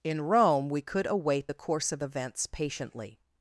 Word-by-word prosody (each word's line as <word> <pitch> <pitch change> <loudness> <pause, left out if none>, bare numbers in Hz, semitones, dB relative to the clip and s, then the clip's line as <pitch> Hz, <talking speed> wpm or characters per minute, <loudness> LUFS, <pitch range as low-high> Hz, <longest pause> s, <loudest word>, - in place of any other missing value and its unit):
In 155 -1 -2
Rome 155 -5 +5
we 145 0 -2
could 195 +6 -2
await 150 -9 0
the 145 - -6
course 155 -2 -1
of 150 -2 -5
events 135 -4 -4
patiently. 115 -7 -7
145 Hz, 175 wpm, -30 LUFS, 140-160 Hz, -, Rome